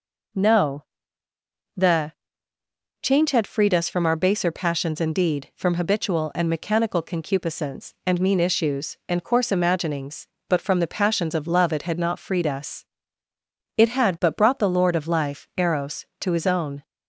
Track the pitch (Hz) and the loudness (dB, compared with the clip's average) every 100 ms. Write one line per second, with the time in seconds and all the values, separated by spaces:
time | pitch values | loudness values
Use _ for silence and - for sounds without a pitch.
0 | _ _ _ 196 208 220 147 139 _ _ | _ _ _ 0 4 4 2 -4 _ _
1 | _ _ _ _ _ _ _ - 180 165 | _ _ _ _ _ _ _ 0 2 2
2 | 151 _ _ _ _ _ _ _ _ _ | -2 _ _ _ _ _ _ _ _ _
3 | - 277 311 247 208 - 208 175 170 180 | 0 2 4 2 0 0 2 2 0 0
4 | 170 160 185 208 175 - 175 170 165 156 | 0 2 0 0 -2 -2 -2 -2 -4 -2
5 | 160 160 175 147 - _ 180 170 170 208 | -2 0 0 0 -6 _ -2 0 0 -2
6 | - 165 156 - 165 165 - 220 226 175 | 0 -2 -2 -2 -2 -2 0 0 2 -2
7 | - 165 - 190 165 - 143 135 - _ | -2 -8 -2 -2 -2 -4 -6 -6 -14 _
8 | - 180 190 190 175 - 151 139 147 - | -2 0 2 2 0 0 0 -2 -6 -12
9 | - 175 - 240 240 185 175 180 160 143 | -4 -4 0 0 2 0 2 0 -2 -4
10 | 135 - - _ _ 180 - 185 170 - | -8 -14 -20 _ _ -2 2 0 0 0
11 | 214 214 160 160 151 175 170 160 175 170 | 0 0 -2 -2 0 0 2 -2 -4 -2
12 | 170 170 - 185 165 139 - - _ _ | -2 -4 -4 -2 -2 -4 -10 -16 _ _
13 | _ _ _ _ _ _ _ - 226 247 | _ _ _ _ _ _ _ 2 2 4
14 | 226 170 170 - 214 269 196 180 180 165 | 0 2 -2 2 2 2 0 2 2 0
15 | 147 165 143 143 - - 175 151 143 - | 0 0 -2 -6 -10 -2 0 0 -4 -10
16 | - _ 190 170 185 180 151 139 _ _ | -14 _ -2 0 2 0 -2 -6 _ _